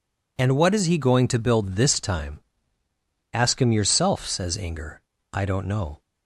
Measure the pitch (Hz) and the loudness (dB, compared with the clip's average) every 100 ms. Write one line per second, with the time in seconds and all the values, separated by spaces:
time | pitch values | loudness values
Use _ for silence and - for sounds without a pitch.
0 | _ _ _ - 127 135 175 214 170 175 | _ _ _ -2 0 4 2 2 2 2
1 | 131 127 123 120 110 113 98 95 135 - | 4 4 4 2 2 2 0 0 2 2
2 | - 85 71 73 _ _ _ _ _ _ | -2 -4 -6 -12 _ _ _ _ _ _
3 | _ _ _ 120 120 - 123 110 98 - | _ _ _ 0 0 2 2 2 2 2
4 | 175 - - - 90 87 87 80 76 - | 0 -2 -4 -6 -6 -6 -8 -8 -12 -16
5 | _ _ _ 98 98 95 95 107 82 76 | _ _ _ -6 -2 -2 -2 -4 -6 -10
6 | _ _ | _ _